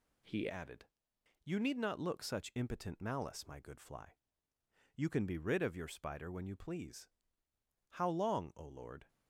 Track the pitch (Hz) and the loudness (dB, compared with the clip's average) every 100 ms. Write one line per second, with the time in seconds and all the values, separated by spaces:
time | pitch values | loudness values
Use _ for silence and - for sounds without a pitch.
0 | _ _ - 107 110 92 73 62 - _ | _ _ -2 0 0 -2 -8 -12 -18 _
1 | _ _ _ _ 147 196 247 254 220 - | _ _ _ _ -2 2 4 2 0 2
2 | 170 - - 110 - 123 123 - - 80 | 0 0 0 -2 0 -2 0 0 -2 -2
3 | 104 135 85 - - 71 69 71 - 62 | -2 0 -2 -4 -8 -12 -10 -14 -10 -10
4 | 53 _ _ _ _ _ _ _ _ - | -10 _ _ _ _ _ _ _ _ -2
5 | 160 143 95 85 82 180 139 87 80 - | 2 4 4 2 4 4 4 2 -6 -4
6 | 76 73 82 90 92 98 - 175 78 - | -4 -2 -2 -2 -2 -4 -4 -4 -4 -10
7 | - _ _ _ _ _ _ _ _ - | -16 _ _ _ _ _ _ _ _ 0
8 | 180 170 214 165 80 - 76 65 60 67 | 2 4 4 4 2 -8 -10 -8 -8 -10
9 | - _ | -12 _